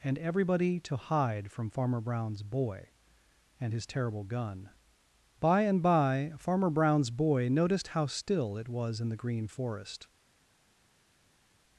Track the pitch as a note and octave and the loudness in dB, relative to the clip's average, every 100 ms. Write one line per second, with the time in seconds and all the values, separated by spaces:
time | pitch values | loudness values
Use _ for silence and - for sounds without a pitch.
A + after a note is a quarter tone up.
0 | C#3 C#3 E3 F3+ F3+ F3+ F3+ F3 - C3 | -4 -4 -2 0 2 2 2 0 -4 -6
1 | - D#3 B2+ G#2+ G2+ - A2 C3+ B2+ B2 | 0 0 2 -2 -6 -6 -4 -2 0 0
2 | A2 A#2 A2 G#2 G2+ B2 B2 F#2+ - _ | -2 -4 -4 -6 -6 -4 -4 -6 -14 _
3 | _ _ _ _ _ _ A#2+ A2+ - C#3 | _ _ _ _ _ _ -4 -4 -4 -4
4 | A#2+ G#2 G2 A#2+ A2+ F#2+ G2 _ _ _ | -2 -4 -6 -6 -6 -8 -14 _ _ _
5 | _ _ _ _ D#3 F#3+ G#3+ F#3+ E3+ E3 | _ _ _ _ 2 4 4 4 6 6
6 | C#3 C3+ D3 D3+ - F#3 F#3 D3+ D#3 D3+ | 4 2 -2 -4 -2 2 2 4 6 4
7 | B2+ A#2+ D#3 C3+ B2 C#3 F3 F#3+ - E3 | 2 2 2 4 4 4 4 2 -2 -2
8 | D3 - - F#3+ A2+ G#2 A#2+ A#2+ A#2 A2+ | -2 -4 -2 0 0 -4 -6 -4 -4 -2
9 | A2+ A2+ A#2+ A#2 G#2+ - B2 G#2 G2+ - | -4 -2 -2 -2 -4 -4 -4 -4 -10 -16
10 | - _ _ _ _ _ _ _ _ _ | -18 _ _ _ _ _ _ _ _ _
11 | _ _ _ _ _ _ _ | _ _ _ _ _ _ _